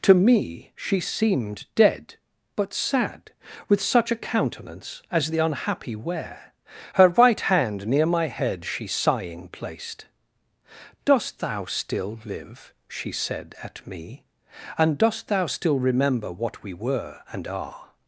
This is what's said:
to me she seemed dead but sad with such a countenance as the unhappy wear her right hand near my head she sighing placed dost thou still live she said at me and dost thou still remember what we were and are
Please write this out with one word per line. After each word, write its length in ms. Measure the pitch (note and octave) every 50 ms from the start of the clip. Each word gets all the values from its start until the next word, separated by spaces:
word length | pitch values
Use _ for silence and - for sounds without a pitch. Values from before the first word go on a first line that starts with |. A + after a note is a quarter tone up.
| -
to 100 | - F#3+
me 580 | F3+ F#3 A#3 B3 G#3 B2 E2+ E2 G2+ - - _
she 240 | - - - G3 F#3
seemed 640 | - - - - A3 A3+ F#3+ C3+ A2 G#2 G#2 - - _ _
dead 400 | - A3 F3 F2+ D2+ - - - _ _ _ _ _ _ _ _
but 180 | - G3+ - -
sad 580 | - - - - B3+ A3 - - - _ - _ _ - - - - - _
with 120 | G#3 G3+
such 300 | - - - A#3+ A#3 -
a 40 | A#3
countenance 880 | A3+ - - - A3+ D#3+ A#2+ - - G2+ D#2+ E2 - - - - - _ _
as 180 | - E3+ C3 D#3
the 80 | D#3+
unhappy 580 | D#3+ D#3+ E3 C#3+ - - G#3 F#3 - - B2+ A2
wear 580 | G#2+ A2+ D#3 F3 E3 A#2 E2 - - - - _ _ _ - - - - - -
her 160 | - F#3+ F3+
right 300 | F3 A#3+ A#3+ B3 A3 -
hand 480 | - - G3 E3 C3 A2 G#2 G2 G2+
near 180 | G#2+ C3 D3 D#3
my 220 | E3 F3 E3+ E3
head 360 | C#3+ - - C#3 A#2 G2 F2 F2
she 220 | - - - A2+
sighing 600 | F#2+ - - - D#3+ C3+ A2+ G2 F2 E2 E2+ F#2 F2+
placed 580 | - - A2+ F#2 E2 - - - - - - _ _ _ _ _ _ _ _ _ _ _ _ _ - - - - _ _ _
dost 340 | - C#4 A#3+ - - - _
thou 260 | - C#3+ A2 G#2 F#2
still 540 | - - - - - A#2+ G2+ F#2 G2+ A2+ A2+ G#2+
live 480 | G#2+ F#2+ E2 D2+ - G2+ - - - _ _ _
she 240 | _ - - - G#2
said 440 | - - - - - D#2+ - E2 - - -
at 220 | G2 _ - _
me 400 | - G2+ F2 D#2+ F2+ B2+ - _ _ _ _ _ _ - - - - -
and 200 | - D#3+ D#3+ D3
dost 300 | - A3 A3+ - - -
thou 200 | - G#3 F#3+ F3+
still 320 | D3 - - - E3 D3 C3+
remember 520 | B2+ C3 B2 B2+ C#3 C#3+ C3 A#2 G#2 F#2
what 320 | F2+ F#2+ A2+ A#2 - - -
we 100 | G2+ F2
were 480 | F2+ G#2+ B2+ C#3 A#2 F2 D2 C#2+ - - -
and 160 | - G2+ E2+
are 420 | - F#2+ G2 D#2 C#2+ - - - _ _ _ _